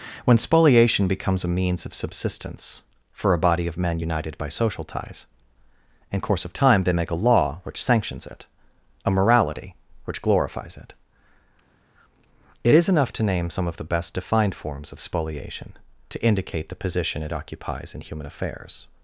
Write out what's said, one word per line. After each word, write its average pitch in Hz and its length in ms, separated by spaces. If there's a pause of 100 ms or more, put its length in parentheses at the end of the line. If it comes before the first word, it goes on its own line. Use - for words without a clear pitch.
(240)
When 120 120
spoliation 120 680
becomes 95 360
a 87 60
means 90 360
of - 80
subsistence - 880 (280)
for 98 220
a 85 60
body 85 280
of 82 100
men 85 220
united 80 400
by 76 120
social 107 360
ties, - 420 (840)
in 98 100
course - 240
of - 80
time 107 320
they 90 80
make 85 180
a 85 80
law 87 460
which - 180
sanctions 107 440
it, - 200 (580)
a 104 60
morality 95 640 (300)
which - 180
glorifies - 540
it. - 180 (1700)
It 120 120
is 170 140
enough 156 260
to - 80
name 90 280
some 87 180
of 82 80
the - 80
best 85 300
defined 104 400
forms 71 380
of - 80
spoliation - 760 (360)
to - 140
indicate 95 440
the - 80
position 85 460
it 78 100
occupies - 640
in 76 60
human 76 260
affairs. - 600 (160)